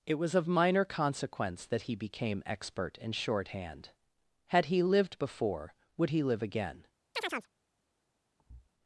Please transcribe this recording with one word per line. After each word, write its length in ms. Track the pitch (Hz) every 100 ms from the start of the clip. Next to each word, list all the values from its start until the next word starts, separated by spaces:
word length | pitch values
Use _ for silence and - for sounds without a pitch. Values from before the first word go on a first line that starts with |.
| -
It 80 |
was 180 | 151 170
of 140 | 185 165
minor 360 | 175 180 190
consequence 800 | 190 - 143 135 135 - 101 87
that 180 | - 113
he 120 | -
became 460 | 107 107 - 113 101
expert 520 | - 104 - - 85 -
in 140 | 113
shorthand. 800 | 110 - 107 92 98 87 71 - _ _ _ _ _ _
Had 180 | 180
he 160 | 143 180
lived 380 | 175 196 190 -
before, 560 | 143 - 110 82 76 _ _ -
would 120 | 160
he 120 | 160
live 200 | 139 110
again? 440 | 107 110 92 - - _ _ - 440 269 - _ _ _ _ _ _ _ _ _ _ - _ _